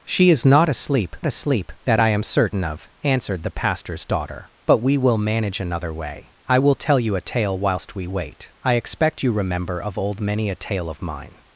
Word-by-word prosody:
She 180 0 +5
is 150 -8 +5
not 145 +5 +7
asleep 135 - 0
asleep, 130 -11 -1
that 115 -3 +3
I 110 - +5
am 105 -1 +1
certain 100 -3 +1
of," 75 -1 -7
answered 125 - 0
the - - -4
Pastor's - - -3
daughter." - - -5 0.2
But - - +6
we 135 +4 +2
will 125 -4 +3
manage 105 -2 -1
another 85 -3 -4
way. 75 -3 -10 0.2
I 130 0 +5
will 140 +1 +5
tell 145 -2 +2
you 110 -4 -1
a 95 - -1
tale 100 -6 -2
whilst 95 0 -2
we 95 -3 -6
wait. 90 -4 -7
I 125 -1 +3
expect 155 +7 0
you 125 -3 +2
remember 90 -3 -3
of 105 -2 -7
old 100 +2 -3
many 105 0 -1
a - - -4
tale 90 -5 -4
of 80 - -11
mine." 75 -5 -9
105 Hz, 210 wpm, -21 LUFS, 90-130 Hz, 0.2 s, not